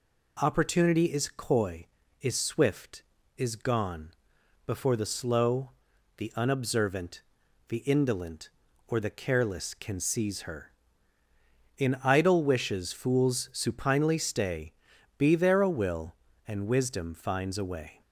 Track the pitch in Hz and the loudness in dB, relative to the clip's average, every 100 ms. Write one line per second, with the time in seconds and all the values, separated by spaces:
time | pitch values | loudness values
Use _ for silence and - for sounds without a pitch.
0 | _ _ _ - 147 156 160 175 170 165 | _ _ _ -2 0 2 0 4 4 4
1 | 165 143 - - - 131 98 82 - _ | 2 0 -6 -8 2 2 2 -4 -16 _
2 | _ _ 123 - - - 127 - - - | _ _ -4 -2 -4 2 2 2 -16 -20
3 | _ _ _ - 127 110 - 117 98 82 | _ _ _ -6 -6 -4 -2 0 -2 -6
4 | 78 _ _ _ _ _ - 117 135 120 | -12 _ _ _ _ _ -8 -2 0 0
5 | 104 - 120 117 120 127 135 _ _ _ | -2 -4 0 2 2 0 -6 _ _ _
6 | _ - 107 - 120 135 113 120 104 95 | _ -10 -8 -2 -2 -2 0 0 0 -2
7 | 87 - _ _ _ _ _ 117 123 143 | -8 -14 _ _ _ _ _ -6 0 2
8 | 135 95 85 80 - _ _ _ _ 113 | 2 0 -4 -10 -18 _ _ _ _ -4
9 | 101 - - 127 117 87 - - - 95 | -4 -6 0 2 2 -2 -10 -10 -8 -6
10 | - - 104 98 - 78 - _ _ _ | -4 -2 -4 -6 -10 -12 -14 _ _ _
11 | _ _ _ _ _ _ _ - 131 131 | _ _ _ _ _ _ _ -2 0 2
12 | 135 139 170 180 143 123 - 98 90 - | 4 6 6 4 4 2 2 -4 -4 -6
13 | 127 127 127 127 - - 117 - 139 139 | 0 2 2 0 -6 -4 -4 -2 0 2
14 | 156 160 - - 98 82 76 _ _ - | 2 0 -2 -2 -2 -4 -10 _ _ -20
15 | _ _ 143 165 185 190 196 147 95 82 | _ _ 2 4 4 4 2 2 0 -2
16 | 82 - _ _ - 101 101 127 127 101 | -6 -14 _ _ -8 -6 0 0 0 -6
17 | 82 82 - 92 95 98 92 85 78 - | -8 -8 -6 -4 -4 -4 -6 -8 -10 -20
18 | _ | _